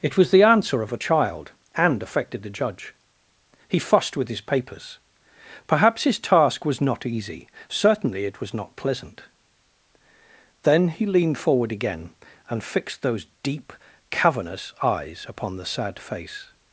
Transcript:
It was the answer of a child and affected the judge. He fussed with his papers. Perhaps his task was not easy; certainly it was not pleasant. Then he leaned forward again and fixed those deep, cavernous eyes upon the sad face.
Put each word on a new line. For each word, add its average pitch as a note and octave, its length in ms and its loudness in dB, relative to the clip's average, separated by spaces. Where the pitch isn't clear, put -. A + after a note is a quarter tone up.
It - 160 0
was F3+ 140 6
the F#3+ 120 10
answer G#3 380 4
of G#2+ 100 -6
a A#2 60 -4
child G#2 540 0
and D#3+ 260 2
affected A#2 400 -6
the G#2+ 80 -12
judge. G2+ 460 -8
He F3+ 120 0
fussed - 360 2
with B2+ 140 -2
his A2 120 -8
papers. - 580 -6
Perhaps G3+ 380 2
his C4+ 160 2
task D#3 440 4
was C#3+ 160 -2
not C3+ 240 0
easy; G#2+ 440 -8
certainly B2+ 580 0
it G2 140 -6
was G#2+ 140 -8
not G2+ 240 -8
pleasant. - 460 -6
Then E3 240 6
he E3+ 180 -2
leaned F3 320 2
forward A#2+ 360 0
again F2+ 420 -6
and A2+ 140 -4
fixed - 400 -6
those A2+ 240 -2
deep, C#3+ 300 -6
cavernous G2 720 -2
eyes E2+ 460 -4
upon F#2+ 300 -8
the F#2 80 -12
sad G#2 340 -8
face. - 540 -12